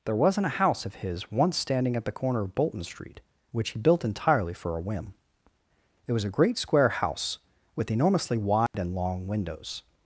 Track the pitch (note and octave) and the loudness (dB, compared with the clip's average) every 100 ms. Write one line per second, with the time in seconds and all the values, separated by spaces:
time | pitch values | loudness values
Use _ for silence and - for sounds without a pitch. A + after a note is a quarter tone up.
0 | - A2 E3 G3 F#3 - F#3+ - F#2+ - | 0 2 4 2 -2 2 2 2 -6 -6
1 | F#2+ F2 - G#2+ E3+ D#3+ - C3 B2+ A#2+ | -6 -6 -4 2 2 2 -2 0 0 0
2 | A2 - C3 B2 F#2+ - D#3 G2+ E2 - | -4 -4 -2 -2 -2 0 -2 -2 -10 -12
3 | - - _ _ _ A#2 G#2+ A2+ A2 E3+ | -16 -16 _ _ _ -4 -4 2 4 4
4 | A#2 G#2 - C#3 F2 F2+ - E2 F2+ G#2 | 2 0 2 2 0 -4 -4 -4 -4 -6
5 | F#2 - _ _ _ _ _ _ _ _ | -8 -16 _ _ _ _ _ _ _ _
6 | - A#2 G2+ F#2+ F#3+ A#3+ - D3 B2+ - | -4 -2 0 2 2 2 2 4 4 2
7 | E2+ C#2+ - - _ _ _ - A2 A2+ | -2 -2 -8 -10 _ _ _ -6 -2 2
8 | E3+ F#3+ - A#2 G2+ G#2+ A#2 - F2 F#2 | 4 2 0 -2 2 2 2 0 -4 -2
9 | F2+ F#2 F#2 G#2+ E2+ D#2+ - - _ _ | -2 -4 -4 -4 -4 -8 -12 -14 _ _